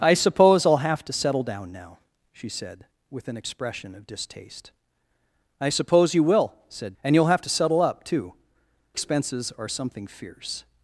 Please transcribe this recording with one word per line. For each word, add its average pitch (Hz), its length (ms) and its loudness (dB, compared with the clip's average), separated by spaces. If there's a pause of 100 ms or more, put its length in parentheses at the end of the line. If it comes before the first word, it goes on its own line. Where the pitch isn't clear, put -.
"I 165 120 6
suppose 190 500 6
I'll 156 120 6
have 151 280 -4
to - 80 -10
settle 135 300 -2
down 101 280 -10
now," 90 280 -18 (340)
she - 160 -12
said 90 380 -14 (240)
with 131 160 -12
an 117 100 -10
expression 110 560 -10
of 101 140 -20
distaste. - 640 -16 (880)
"I 139 100 -2
suppose 170 460 4
you 165 80 4
will," 165 320 2 (140)
said 98 340 -14
"And 143 120 2
you'll 160 100 6
have 170 160 2
to - 80 -10
settle 160 320 0
up, 147 220 -2
too; 101 320 -4 (560)
expenses 135 680 -4
are 110 100 -10
something 123 380 -8
fierce." - 600 -14 (200)